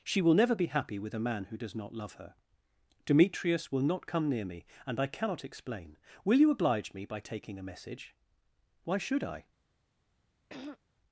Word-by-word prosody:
"She 195 - +1
will 165 -2 +7
never 235 +7 +6
be 180 - +1
happy 140 -9 -3
with 105 +2 -8
a 110 - -4
man 110 -3 -2
who 110 +3 -11
does 115 -2 -9
not 105 -1 -8
love 105 -4 -9
her. - - -17 0.7
Demetrius 170 +1 +4
will 135 -1 0
not 175 +6 0
come 160 -3 0
near 115 -7 -1
me, 85 -2 -11 0.2
and 125 -1 -5
I 135 - +2
cannot 180 0 -4
explain. 95 - -11 0.3
Will 225 +7 +5
you 305 0 +9
oblige 120 - 0
me 95 0 -9
by 105 0 -7
taking 105 -1 -10
a - - -12
message?" 95 -1 -12 0.7
"Why 185 +4 -1
should 275 +7 -1
I?" - - -8
130 Hz, 185 wpm, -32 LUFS, 105-170 Hz, 0.7 s, you